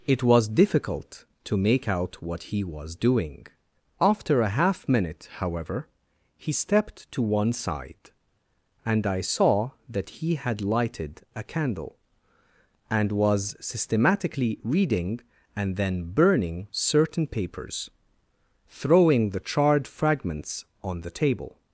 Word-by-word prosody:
It 130 -2 +2
was 120 -2 +6
difficult 110 - +1 0.2
to 105 - -1
make 115 +6 +2
out 90 -3 -3
what 85 0 -6
he 105 -1 -3
was 80 -2 -9
doing. 115 - 0 0.5
After 195 - +3
a 110 - +1
half 170 - +1
minute, 95 -12 0
however, 85 -3 -5 0.5
he - - -5
stepped 210 +7 0
to 135 - -2
one 105 0 +1
side, 75 - -7 0.7
and 110 -1 0
I 95 -2 0
saw 100 +4 +2 0.2
that 100 -6 -5
he 170 +1 -2
had 125 -7 -3
lighted 105 -7 -2
a 110 - -7
candle, 135 - -4 0.9
and 105 -2 +1
was 105 -1 +1
systematically 125 - +1
reading 120 - 0 0.3
and 100 -3 -3
then 95 -3 -1
burning 95 - +2
certain 155 +6 +2
papers, 95 -9 -6 0.8
throwing 145 - +5
the 95 - -4
charred 145 +1 +3
fragments 130 - -2 0.2
on 90 -3 -6
the 85 - -10
table. 140 -5 -2
110 Hz, 125 wpm, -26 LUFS, 95-135 Hz, 0.9 s, was